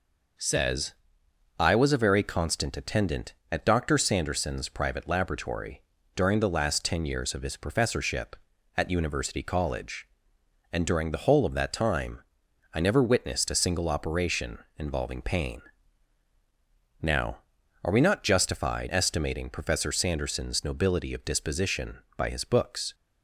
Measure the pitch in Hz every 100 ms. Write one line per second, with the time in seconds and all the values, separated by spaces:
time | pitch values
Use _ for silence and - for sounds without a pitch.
0 | _ _ _ _ - 147 64 64 - _
1 | _ _ _ _ _ - 82 107 143 143
2 | 110 101 98 - 82 - - - - 107
3 | 95 67 - - _ 82 - 113 - 147
4 | - 101 76 69 78 67 69 - 71 62
5 | - 87 92 67 - 57 52 62 _ _
6 | _ - 92 107 104 82 73 - - 85
7 | 78 64 64 71 67 - - 113 117 71
8 | - 62 - - _ _ _ - 90 87
9 | 78 71 - - - 90 82 58 - -
10 | - _ _ _ _ _ _ 87 85 85
11 | 80 76 - 147 95 69 69 - 113 80
12 | 60 58 _ _ _ _ _ 80 90 127
13 | 113 123 - - - 69 - 87 82 73
14 | 80 85 87 - 60 57 - - 76 67
15 | 62 64 - 92 67 - - _ _ _
16 | _ _ _ _ _ _ _ _ _ _
17 | 80 71 57 - _ _ _ _ - 107
18 | 165 208 - 92 - 95 67 58 62 90
19 | - 85 71 65 64 - - 78 76 -
20 | 92 78 71 - 64 - 73 69 95 90
21 | 67 62 - 71 - 71 95 - 58 -
22 | _ - 58 64 - 120 - - - -
23 | _ _